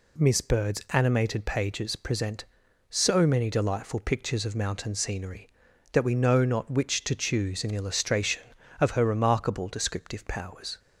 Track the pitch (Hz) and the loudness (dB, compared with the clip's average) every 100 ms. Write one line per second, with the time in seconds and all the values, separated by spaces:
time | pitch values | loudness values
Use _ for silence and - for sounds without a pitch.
0 | _ - 143 120 - 113 104 104 - 139 | _ 2 4 4 2 0 0 -4 -2 2
1 | 127 120 110 107 - - 101 - 107 - | 4 2 2 -2 -2 -2 -2 -4 -8 -8
2 | - 117 107 107 - _ _ _ _ - | -4 -4 -4 -8 -14 _ _ _ _ 0
3 | - 185 160 131 113 107 101 95 - 117 | 2 4 4 4 2 2 0 -2 -4 -6
4 | - 127 - 117 107 107 101 98 107 101 | -2 -2 -2 -4 -2 -2 -4 -4 -6 -6
5 | - 98 95 104 - _ _ _ _ 143 | -4 -6 -8 -12 -18 _ _ _ _ 0
6 | 123 123 123 127 127 117 - 131 135 - | 2 2 4 4 4 0 0 -2 0 -4
7 | - 135 - 113 98 95 107 104 98 - | -4 -4 0 0 -2 -4 -4 -4 -4 -4
8 | - 104 101 - - - - - 139 123 | 0 0 0 -4 -8 -20 -20 0 0 4
9 | 113 107 117 113 - 104 95 107 - 110 | 2 4 4 2 0 -4 -6 -4 -6 -6
10 | - 110 - - 92 - - - _ _ | -8 -10 -8 -8 -10 -14 -14 -14 _ _